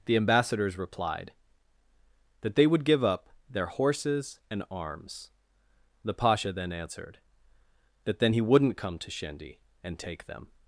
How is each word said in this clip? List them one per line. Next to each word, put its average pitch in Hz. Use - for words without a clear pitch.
The 117
ambassadors 107
replied, 87
that 107
"they 147
would 156
give 147
up 95
their 98
horses 143
and 104
arms." 82
The 107
Pasha 107
then 90
answered, -
that 107
"then 113
he 113
wouldn't 123
come 87
to -
Shendi 76
and 87
take -
them." -